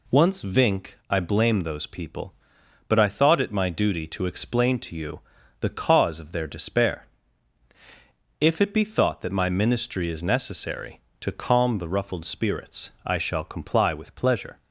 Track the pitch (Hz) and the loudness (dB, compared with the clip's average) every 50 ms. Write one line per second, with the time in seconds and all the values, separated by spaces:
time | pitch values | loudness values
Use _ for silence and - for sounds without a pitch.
0 | _ - - 135 165 185 190 - - 98 92 131 127 107 98 95 - - - _ | _ 4 4 4 4 4 2 -2 -6 0 2 2 4 4 2 -2 -6 -12 -20 _
1 | _ _ 101 98 90 80 104 104 113 117 110 101 82 80 76 73 - - - - | _ _ 0 0 0 2 2 2 4 2 2 0 -2 -2 -6 -6 -8 -10 -8 -10
2 | 85 78 - 80 80 85 _ _ _ _ _ _ _ _ _ _ _ _ 113 113 | -10 -8 -8 -10 -10 -10 _ _ _ _ _ _ _ _ _ _ _ _ 4 4
3 | 107 101 - - 139 147 165 147 127 - 104 101 95 92 82 80 107 104 92 82 | 4 2 2 2 4 4 4 4 0 -2 0 0 0 0 0 0 0 0 0 -2
4 | 80 76 - - 92 90 - - - - - 120 120 123 131 120 - - 90 80 | -6 -8 -6 -4 -4 -4 -2 -6 -8 -2 0 2 2 2 0 -2 -4 -8 -8 -6
5 | 78 76 78 - _ _ _ _ _ _ _ _ - 101 - - - - 160 156 | -6 -6 -8 -12 _ _ _ _ _ _ _ _ -4 -4 -4 -4 2 4 4 6
6 | 113 85 80 78 82 76 82 85 80 73 69 78 - - _ 120 120 101 - - | 4 2 -2 -8 -12 -6 -4 -4 -4 -4 -6 -8 -8 -2 _ 2 2 2 0 -4
7 | - _ _ _ _ _ _ _ _ _ _ _ _ _ _ _ - - - - | -14 _ _ _ _ _ _ _ _ _ _ _ _ _ _ _ -20 -20 -20 -20
8 | _ _ _ _ _ _ _ _ 147 160 160 - 202 202 - 214 214 214 - - | _ _ _ _ _ _ _ _ 0 2 4 2 0 2 2 -2 -2 0 2 2
9 | 104 85 78 _ - 90 95 98 92 92 90 95 104 117 123 120 - - - 95 | 2 2 0 _ -6 -2 0 0 0 2 2 2 2 2 2 0 -2 -4 -4 -2
10 | 87 85 82 78 82 90 113 135 - - - - - 85 - - 53 57 - _ | -2 -2 -4 -2 0 0 0 0 -2 -6 -8 -6 -6 -6 -6 -8 -10 -14 -16 _
11 | _ _ _ _ - - - - - - 123 123 123 123 117 95 87 80 90 98 | _ _ _ _ -6 -6 -6 -6 0 2 4 4 4 2 0 -2 -2 -2 -2 -2
12 | 98 - 95 85 - - - - 113 107 87 76 - - - - - - _ _ | -2 -2 -8 -6 -6 -8 -6 -2 -2 -2 -2 -4 -6 -10 -10 -10 -10 -10 _ _
13 | _ - 90 87 - - 90 80 76 _ - 82 76 - - 113 104 87 80 76 | _ -4 -2 -2 -2 -2 -4 -4 -6 _ -10 -12 -8 0 2 2 2 2 0 -4
14 | 76 - _ - - 127 123 104 - - - _ _ _ | -12 -16 _ -2 0 0 0 0 -4 -14 -18 _ _ _